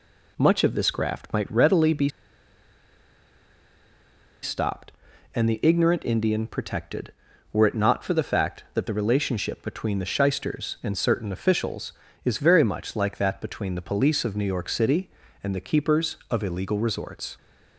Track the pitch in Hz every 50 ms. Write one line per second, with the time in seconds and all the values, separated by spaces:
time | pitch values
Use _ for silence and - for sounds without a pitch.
0 | _ _ _ _ _ _ _ - 135 165 202 - - 135 117 113 101 - - -
1 | 80 71 - - - - - 104 104 - 107 113 135 160 190 165 160 156 160 147
2 | 143 147 - _ _ _ _ _ _ _ _ _ _ _ _ _ _ _ _ _
3 | _ _ _ _ _ _ _ _ _ _ _ _ _ _ _ _ _ _ _ _
4 | _ _ _ _ _ _ _ _ - - - - 80 - - - - - - _
5 | - - - - _ - - 123 113 113 113 - - 160 170 170 165 165 175 -
6 | - - 113 113 107 110 107 107 110 - - - 107 - - 85 - - - -
7 | - - _ _ _ _ - _ _ _ - 107 110 104 - 113 104 113 123 -
8 | - - 175 156 139 - - 87 80 78 - - - - _ 113 98 - 101 107
9 | 104 110 123 139 - - 127 104 - - - - - 107 - - - 110 101 98
10 | 92 - - - 139 143 139 - - 98 - - - - - - - 110 104 -
11 | - 127 110 - 110 104 92 - - 185 180 - - 73 52 107 - - - _
12 | - - _ _ _ 127 110 - 139 160 185 175 135 107 85 - - - - 110
13 | 101 101 - - 101 98 95 - - - - - 104 95 90 90 - - 107 101
14 | 123 151 147 - - 113 95 107 101 98 92 90 87 - - - 113 113 143 180
15 | 190 _ - _ - - _ _ - 101 95 95 - - - 151 143 - 151 160
16 | 160 - - _ - _ - 107 107 92 85 92 98 - 104 104 113 113 - -
17 | 78 - - - - - - _ _ _ _ _ _ _ _